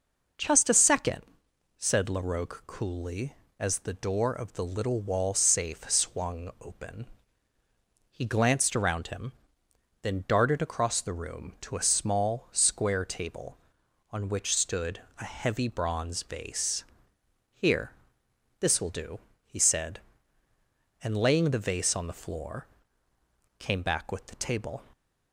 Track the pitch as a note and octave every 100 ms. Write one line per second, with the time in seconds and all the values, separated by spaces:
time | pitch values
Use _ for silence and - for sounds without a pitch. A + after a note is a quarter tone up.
0 | _ _ _ - - D4 - - - C#4+
1 | - - - _ _ _ _ _ - A2
2 | F#2 F#2 F2+ E2+ F2 - - - G2 F2
3 | F2 F2+ C3+ - _ _ G2+ - - F#2
4 | G2+ G2 A#2+ - A2 - F2 F#2+ B2 A#2+
5 | G2+ F#2 F#2+ G2+ - - E2+ D#2 - -
6 | - - F2 E2+ F2 - - - - F2+
7 | A#2 - _ _ _ _ _ _ _ _
8 | _ - A#2+ A2 A#2 C3+ - A#2+ G2 E2+
9 | F2 - B2 - _ _ _ _ _ _
10 | G#2+ F#2+ - G#2+ B2 D3 D#3+ - A#2 -
11 | - F2 E2 E2 - - - F#2+ - -
12 | G#2+ G2+ G#2 A#2+ - - - - G#2 F#2+
13 | F#2 - E2 - - - _ _ _ _
14 | _ G#2+ G2 G2 - - - F#2 E2+ -
15 | - - A3+ - B2+ A2 B2 - E2+ E2
16 | E2+ F2 - D#2+ - - - - - _
17 | _ _ _ _ _ _ F3+ G2 - -
18 | _ _ _ _ _ _ - - F2+ F2
19 | D#2 - _ _ _ - - E2 D#2+ G2+
20 | - _ _ _ _ _ _ _ _ _
21 | A2+ G#2 A#2+ D#3 E3 B2 G#2 F2+ - -
22 | F2 - - E2+ D2 C3 - _ _ _
23 | _ _ _ _ _ _ - F#2+ E2+ D#2+
24 | - F#2 - - - A#2 G2 - - _
25 | _ _ _